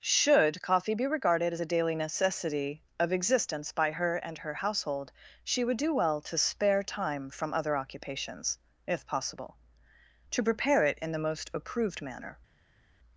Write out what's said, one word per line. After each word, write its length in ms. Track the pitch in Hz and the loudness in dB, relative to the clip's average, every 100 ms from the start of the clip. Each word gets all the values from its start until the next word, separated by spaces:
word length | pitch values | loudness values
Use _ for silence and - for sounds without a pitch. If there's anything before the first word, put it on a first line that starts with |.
Should 600 | - - 285 269 156 156 | 2 2 6 6 6 2
coffee 320 | - 185 220 | 2 2 2
be 100 | 214 | 0
regarded 480 | 269 285 185 170 170 | 0 2 2 4 2
as 80 | 165 | 0
a 60 | 160 | 0
daily 280 | 170 165 | 2 2
necessity 880 | 160 156 - 190 - 165 147 143 147 _ - | 0 -2 0 0 0 -2 -2 -2 -6 _ -2
of 140 | 170 | 0
existence 640 | 185 180 247 - 151 151 | 2 2 2 0 -6 -4
by 180 | - 156 | 0 0
her 240 | 156 175 170 | 0 0 0
and 220 | - 160 | -4 -8
her 160 | 151 | -8
household, 580 | 151 202 208 151 139 139 _ - - | -4 -4 -2 -4 -4 -6 _ -20 -16
she 220 | - - 240 | -4 0 0
would 100 | 233 | 0
do 180 | 302 | 0
well 280 | 285 170 151 | 2 2 0
to 160 | - 165 | -2 -2
spare 460 | - - 202 196 | -2 2 2 2
time 460 | 196 - 175 143 135 | 0 -4 -2 -2 -6
from 240 | - 156 | -6 -2
other 220 | 151 151 143 | -2 0 -2
occupations 840 | 135 135 - 135 - 90 - - _ _ - | -2 -10 -8 -8 -8 -6 -8 -8 _ _ -6
(if 180 | 175 - | -6 -2
possible) 520 | 139 - - 120 - _ _ _ _ _ _ - | -4 -4 -10 -14 -16 _ _ _ _ _ _ -4
to 140 | - | 0
prepare 420 | 220 220 269 269 | 0 0 4 4
it 140 | 147 - | 4 0
in 140 | 160 | -4
the 120 | 160 | -2
most 240 | 156 156 - | -2 -4 -6
approved 480 | 156 - 240 214 - | -8 -6 -2 -2 -2
manner. 340 | 139 117 - - - _ _ _ _ _ - | -10 -10 -12 -16 -20 _ _ _ _ _ -20